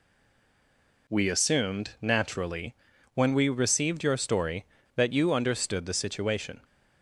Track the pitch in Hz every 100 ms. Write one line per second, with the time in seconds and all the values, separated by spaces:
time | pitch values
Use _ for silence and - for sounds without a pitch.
0 | _ _ _ _ _ _ _ _ _ _
1 | _ 107 95 87 - 156 98 98 104 -
2 | 110 113 107 - 87 85 90 - _ _
3 | _ - 131 135 139 123 120 - 151 170
4 | 143 131 - 104 82 87 - _ _ -
5 | 123 131 170 135 123 120 - 95 87 92
6 | 101 - 104 107 - - _ _ _ _